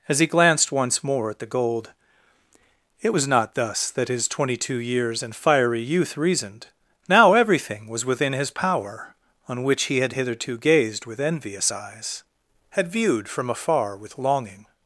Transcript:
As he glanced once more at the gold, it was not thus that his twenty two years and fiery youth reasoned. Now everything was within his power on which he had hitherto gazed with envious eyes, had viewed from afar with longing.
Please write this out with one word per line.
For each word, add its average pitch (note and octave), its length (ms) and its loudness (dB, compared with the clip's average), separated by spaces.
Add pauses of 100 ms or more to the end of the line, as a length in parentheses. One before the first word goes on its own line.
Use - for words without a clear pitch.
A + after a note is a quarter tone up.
As D3 100 0
he E3 80 4
glanced E3 440 4
once C3 320 0
more C3+ 260 0
at G#2 100 -10
the A#2+ 60 -8
gold, A#2 460 -2 (1080)
it A3 100 0
was D#3+ 180 0
not B2 280 2
thus A2+ 360 -2
that B2 160 -2
his A#2+ 200 -4
twenty B2+ 300 -2
two B2+ 200 -4
years A#2+ 440 -2
and A2+ 140 -12
fiery B2 460 4
youth D3 360 -2
reasoned. C#3+ 500 -2 (400)
Now G3 260 8
everything D#3+ 540 0
was A2+ 180 -6
within C3 280 0
his C3+ 180 -4
power A2+ 640 -4 (320)
on B2 160 -6
which C3+ 220 2
he C3+ 140 0
had B2+ 140 0
hitherto B2 440 -4
gazed A#2 480 2
with A2+ 140 -12
envious B2+ 540 -4
eyes, G#2 520 -10 (480)
had F3+ 200 -2
viewed F3+ 380 0
from B2+ 200 -4
afar A2+ 480 -2
with G#2 220 -16
longing. B2 480 -2 (180)